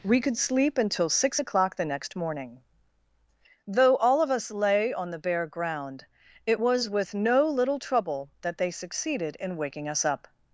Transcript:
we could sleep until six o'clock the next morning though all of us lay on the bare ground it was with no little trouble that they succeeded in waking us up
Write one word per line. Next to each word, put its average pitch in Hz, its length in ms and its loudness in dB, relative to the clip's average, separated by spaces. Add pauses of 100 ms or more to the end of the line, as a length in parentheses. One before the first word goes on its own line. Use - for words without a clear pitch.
we 220 160 4
could 240 180 0
sleep 269 420 2
until 196 300 2
six - 300 0
o'clock 190 380 0
the 180 100 -4
next 147 300 -6
morning 139 460 -6 (1040)
though 254 320 6
all 262 240 4
of 302 80 2
us 254 220 -2
lay 208 420 2
on 180 160 -6
the 170 80 -8
bare 170 300 -2
ground 147 580 -6 (400)
it 220 160 2
was 247 300 0
with 202 260 -2
no 240 320 4
little 277 320 0
trouble 160 500 -2 (120)
that 175 160 -4
they 180 140 -2
succeeded 175 680 -6
in 185 180 -6
waking 147 320 -6
us 151 160 -4
up 143 220 -2 (280)